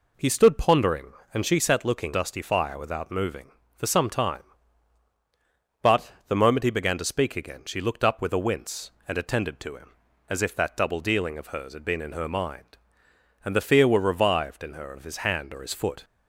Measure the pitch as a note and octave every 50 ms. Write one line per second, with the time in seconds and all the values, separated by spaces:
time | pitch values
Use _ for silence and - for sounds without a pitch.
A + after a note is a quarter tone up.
0 | _ _ _ _ - C3+ - - A3 A3+ D#3+ - - - E3 D3 A2 F#2 D#2+ C#2
1 | C2 C2 - - - _ - A2 G2+ - F3 E3+ - - C#3 B2 - A#2+ A#2+ -
2 | - D#2 D2 F#2 F2+ - - F#2+ E2+ - G#2+ F#2 D#2+ C#2 C#2 C#2+ D2+ D#2 E2 D#2
3 | E2 - F2+ F#2+ G2 F2 C#2+ C#2 B1+ - _ _ _ _ _ _ - - - F#3
4 | C#3+ A#2 - - A#2+ F#2+ C#2+ B1 - _ _ _ _ _ _ _ _ _ _ _
5 | _ _ _ _ _ _ _ _ _ _ _ _ _ _ _ _ - A2+ A2 A#2
6 | - - - _ _ _ G2+ G2+ G#2+ A#2 B2 C3 B2 B2 G#2+ G#2+ F2+ F#2 F2+ F2
7 | - - - - C#3 B2 - F2+ D#2 - C#2 C2 - - - F#2+ F2+ A2+ A2+ -
8 | - A2 - - F#2+ F2+ - F#2 F#2 A2+ G#2 - - - - - - - _ _
9 | _ - F2+ E2+ - - - A#2+ G2+ E2 C#2+ _ - - C#2+ C2 - - _ _
10 | _ _ _ _ _ _ G2 F#2 G#2 F2+ - - E2 - _ - G2 D#2+ E2+ E2
11 | D#2+ G#2+ A2 G#2 F2+ E2 D2+ D2+ D2 - - D2+ C2+ C2+ D2 D2+ D#2 F2 F2 E2
12 | D#2 D2 D2+ E2 D#2+ D#2+ F2+ F#2+ F#2 D#2+ C2+ B1+ - _ - _ _ _ _ _
13 | _ _ _ _ _ _ _ _ - - G2 G#2+ - - C#3+ C#3 C#3 B2+ A2+ G2+
14 | F#2+ G2 F2+ F2 G#2+ G#2 F#2 E2 D2+ C#2 - - D2+ D2 D2 D#2 D2 C#2 C#2 C#2
15 | C#2+ E2 D#2+ - - G#2+ F#2 D#2 C#2+ C2+ C2+ C2+ C2+ - - - - F#2+ - -
16 | - _ _ _ _